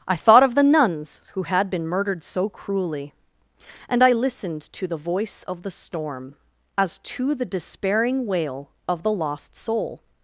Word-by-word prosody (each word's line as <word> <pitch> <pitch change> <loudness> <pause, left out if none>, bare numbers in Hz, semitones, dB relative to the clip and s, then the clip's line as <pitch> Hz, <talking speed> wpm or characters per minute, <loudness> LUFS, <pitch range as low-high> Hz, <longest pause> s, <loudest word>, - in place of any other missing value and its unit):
I 185 - +2
thought 220 +9 +9
of 260 -3 +2
the 285 - +6
nuns 235 - +3
who 190 - -3
had 190 +2 +1
been 170 -4 -3
murdered 190 -1 -2
so 185 +6 -1
cruelly, 170 -9 -5 0.7
and 245 0 +3
I 255 - +8
listened 230 -10 -1
to 185 - -5
the 170 -2 -4
voice 180 +7 -2
of 180 -1 -7
the 195 - -6
storm, 145 -6 -6 0.4
as 195 -3 +2
to 275 +4 -3
the 250 -1 -3
despairing 220 - 0
wail 145 -8 -3 0.2
of 175 -2 -2
the 215 - +2
lost 150 -7 -4
soul. 225 0 -4
190 Hz, 170 wpm, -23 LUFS, 165-225 Hz, 0.7 s, thought